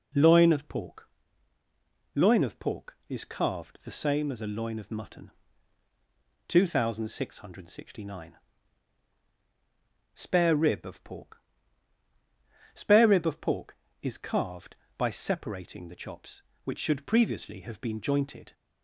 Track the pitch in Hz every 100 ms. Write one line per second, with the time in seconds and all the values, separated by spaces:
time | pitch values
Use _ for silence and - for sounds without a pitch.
0 | _ 143 160 170 170 147 - 113 87 -
1 | - _ _ _ _ _ _ _ _ _
2 | _ 139 185 233 123 - 135 90 - _
3 | _ 123 - - 151 92 85 - - -
4 | 147 147 147 117 107 104 113 110 104 107
5 | 104 - 95 _ _ _ _ _ _ _
6 | _ _ _ _ - 175 190 139 117 107
7 | 110 - 127 - 101 92 85 - - -
8 | 101 95 80 - _ _ _ _ _ _
9 | _ _ _ _ _ _ _ _ _ _
10 | _ - - 180 170 151 156 101 95 -
11 | - 87 - - _ _ _ _ _ _
12 | _ _ _ _ _ _ - - - 208
13 | 226 190 170 143 - - - _ _ _
14 | 135 - - 214 101 90 - - _ -
15 | 123 - - 175 123 95 98 101 87 87
16 | - 87 - - _ _ - - - 143
17 | - 233 190 104 - 98 92 - 113 110
18 | 120 143 139 - - _ _ _